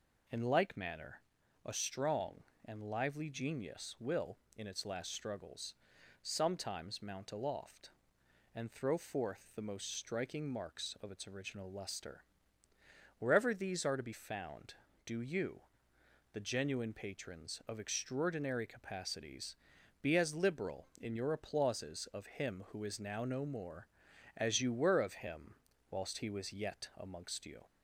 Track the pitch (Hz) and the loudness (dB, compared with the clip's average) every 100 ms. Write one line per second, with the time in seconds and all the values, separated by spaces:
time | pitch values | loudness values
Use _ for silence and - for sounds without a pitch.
0 | _ _ _ 117 120 147 196 - 90 80 | _ _ _ 0 6 6 4 0 -4 -4
1 | 78 - _ _ _ _ - - - - | -8 -14 _ _ _ _ -6 -2 -2 0
2 | 147 139 95 - - _ - 107 107 110 | 2 2 0 -6 -20 _ -10 -6 -2 2
3 | 139 143 156 139 135 156 90 - - - | 2 0 -4 0 0 0 -4 -6 -10 -6
4 | 117 143 87 82 _ - 104 92 101 92 | 0 2 0 -6 _ -10 -6 -4 -2 -4
5 | 85 - 110 101 87 - - - _ - | -4 -4 -4 -4 -6 -10 -10 -12 _ -20
6 | - - - - 160 185 - 90 87 - | -20 -12 -4 4 4 4 0 -2 -4 -6
7 | 104 95 101 107 135 127 - - - _ | -6 -6 -6 -2 -2 -2 -6 -16 -20 _
8 | _ _ _ _ _ 117 117 - 135 170 | _ _ _ _ _ -6 -6 0 2 2
9 | - 143 113 95 - - 107 98 - - | 2 2 2 -2 -8 -6 -4 -4 -4 -4
10 | - 117 131 151 151 120 87 - - - | -2 -2 -2 -2 -2 -2 -4 -6 -6 -6
11 | 104 95 - 98 92 104 95 98 95 - | -10 -10 -10 -8 -8 -6 -6 -6 -6 -6
12 | - - _ _ _ _ _ _ - - | -8 -12 _ _ _ _ _ _ -20 -20
13 | - _ 117 175 247 202 190 180 147 135 | -20 _ 8 8 8 2 0 2 2 2
14 | 120 107 - 104 85 62 - - - _ | -2 -8 -6 -4 -4 -8 -14 -18 -20 _
15 | - 117 123 185 123 - - _ _ _ | -4 -2 0 0 0 -4 -16 _ _ _
16 | - - _ - 104 123 143 131 113 107 | -20 -20 _ -6 0 2 4 2 0 -2
17 | 104 95 - 85 80 - - 110 104 - | -6 -6 -8 -10 -8 -8 -6 -6 -2 -2
18 | - 131 175 165 139 123 110 - - 95 | 0 2 2 2 0 0 -2 -6 -6 -4
19 | 92 - 76 67 - - - - - _ | -4 -6 -6 -8 -10 -10 -20 -20 -20 _
20 | 139 170 165 151 190 151 95 69 - - | 4 6 4 4 4 4 -2 -2 -12 -8
21 | 117 113 135 156 - 147 139 110 76 87 | -4 0 2 0 2 6 6 4 -4 -8
22 | - 101 - - 139 92 98 107 104 101 | -6 -6 -8 -2 -2 -2 -6 -4 -2 -2
23 | 101 104 123 127 143 127 87 82 - _ | -2 -2 0 0 0 -2 -4 -8 -12 _
24 | - - - - 113 107 127 117 165 180 | -20 -20 -18 2 4 6 4 6 8 8
25 | 101 - 90 78 98 - _ _ _ 95 | 6 0 -6 -6 -10 -18 _ _ _ -2
26 | 95 - 110 101 95 98 104 - - - | -2 -2 -2 -2 -4 -2 -2 -4 -12 -10
27 | 98 87 92 - - 62 - _ | -8 -8 -8 -8 -8 -14 -16 _